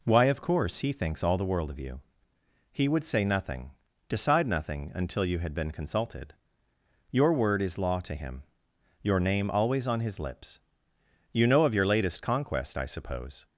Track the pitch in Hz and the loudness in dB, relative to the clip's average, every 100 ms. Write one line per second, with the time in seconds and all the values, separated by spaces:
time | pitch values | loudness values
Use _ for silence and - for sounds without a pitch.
0 | - 113 131 139 - 175 92 - 135 135 | 6 6 6 2 0 0 0 -2 -4 -2
1 | 85 78 85 92 95 90 78 71 67 65 | -4 0 0 2 0 -2 -2 -6 -10 -10
2 | _ _ _ _ _ _ _ - 139 156 | _ _ _ _ _ _ _ -2 0 0
3 | 151 117 101 98 - 65 64 - _ _ | 0 0 2 0 -2 -10 -10 -18 _ _
4 | _ 110 - 156 143 82 - 73 71 - | _ -2 2 2 2 -2 -2 -6 -6 -4
5 | 90 - 92 87 85 76 78 76 80 107 | -4 0 0 0 -2 -4 -4 -6 -4 -4
6 | 117 67 67 - _ _ _ _ _ _ | -4 -10 -14 -18 _ _ _ _ _ _
7 | _ 127 151 151 107 101 95 85 92 92 | _ 2 2 4 2 2 0 -2 -2 -2
8 | - 73 67 65 - _ _ _ _ _ | -4 -8 -8 -10 -16 _ _ _ _ _
9 | 104 95 92 101 101 104 113 135 123 117 | 0 2 2 2 0 0 0 0 -2 -2
10 | 113 98 71 65 - - _ _ _ _ | -2 -4 -8 -8 -16 -18 _ _ _ _
11 | _ _ _ 113 120 139 156 107 95 110 | _ _ _ 2 6 6 6 4 4 4
12 | 95 - - 127 143 65 - - 65 - | 2 -2 -2 -2 -2 -4 -4 -6 -6 -8
13 | - 62 65 - - | -8 -8 -8 -14 -20